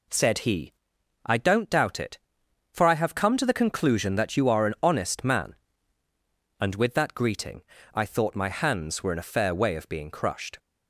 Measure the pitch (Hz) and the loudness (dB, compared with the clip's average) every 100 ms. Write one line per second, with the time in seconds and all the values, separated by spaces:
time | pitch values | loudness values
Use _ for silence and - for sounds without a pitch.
0 | _ - 113 107 120 90 - _ _ _ | _ 0 2 2 -2 -2 -4 _ _ _
1 | _ _ - 117 185 214 208 165 110 - | _ _ -2 2 4 2 2 2 2 -2
2 | - - _ _ _ _ _ - 170 160 | -10 -12 _ _ _ _ _ 2 4 4
3 | 165 - 208 254 254 - 233 - 156 110 | 0 0 0 2 0 2 0 2 2 2
4 | 98 95 110 - 131 110 107 - 165 143 | 0 0 0 2 2 4 2 2 2 2
5 | 87 - 127 120 57 - _ _ _ _ | -2 -4 -2 -2 -4 -16 _ _ _ _
6 | _ _ _ _ _ _ 101 98 120 156 | _ _ _ _ _ _ -4 0 0 0
7 | 151 - 120 101 - - _ - - - | -4 -2 -2 -2 -10 -14 _ -20 -8 -4
8 | 107 - 107 101 95 - 156 104 78 - | -2 0 -2 0 -4 -2 -2 -2 -4 -4
9 | 98 85 - 117 98 87 110 80 - 82 | -4 -4 -4 -2 0 0 -2 -2 -6 -10
10 | 76 - 104 - - - _ _ | -8 -6 -6 -4 -14 -16 _ _